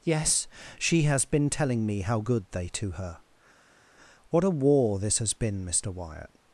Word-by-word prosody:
"Yes, 160 -1 +2 0.3
she 165 -3 +3
has 140 -5 +3
been 145 -2 +1
telling 125 -8 -1
me 105 -2 -3
how 110 +4 -2
good 115 -3 -3
they 90 -1 -7
to 105 0 -5
her. 90 -1 -11 1.1
What 170 +3 +2
a 195 - +3
war 135 - +3
this 105 0 +2
has 110 -4 0
been, 100 -5 -5
Mister 90 +4 0
Wyatt." 85 -4 -14
115 Hz, 175 wpm, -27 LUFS, 95-145 Hz, 1.1 s, she